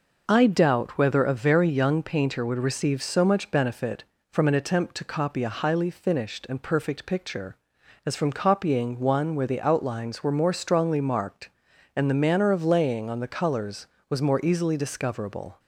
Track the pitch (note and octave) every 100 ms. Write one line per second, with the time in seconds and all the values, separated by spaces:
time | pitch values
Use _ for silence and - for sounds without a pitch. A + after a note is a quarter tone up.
0 | _ _ - A3 B3 F3+ D#3 A#2+ A#2+ -
1 | C#3+ C#3 B2+ B2+ D3 D#3+ F3 C3+ C3 D#3
2 | - D#3+ C3+ C3 A#2+ B2 C3 - D3+ C3+
3 | - F3 F#3 G3 - D3 B2+ - A#2+ G#2
4 | - _ _ - D3+ C#3+ C#3 F3+ F3 -
5 | - - C#3+ C3+ A#2 - D3+ E3 F3 -
6 | - D#3 A2 - - C3 - D#3 D3+ C#3
7 | - F#3 - - F#2+ - _ _ _ -
8 | - - D3 - F#3+ G3 E3+ B2+ A#2+ A#2+
9 | B2+ C3+ D#3+ D3+ B2+ B2+ C#3+ D#3+ C3+ A2+
10 | A#2 A2+ D3 D3 E3+ F3 - E3+ E3 D3+
11 | C#3 A#2+ G2 _ - _ _ _ _ -
12 | C#3+ C3+ D3+ F3+ G#3 F#3+ D#3+ E3+ D3 A2+
13 | A2 A#2 B2 - F3 B2+ G#2 G2+ - _
14 | _ C#3 D3 C3+ E3 F3 E3+ D#3 C#3 -
15 | B2+ A#2 G#2 F#2+ F#2+ -